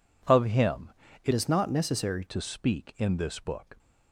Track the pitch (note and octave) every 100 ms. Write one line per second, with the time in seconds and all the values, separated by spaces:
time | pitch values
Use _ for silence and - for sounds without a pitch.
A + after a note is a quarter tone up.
0 | _ _ - C3 A#2 A2+ A2 C2 D#2+ -
1 | - - - B2 - E3 - C#3 E3 C#3+
2 | G2+ F#2 F#2 F#2 - - C3 F2 - -
3 | G#2 F2 D#2 - - - - - _ _
4 | _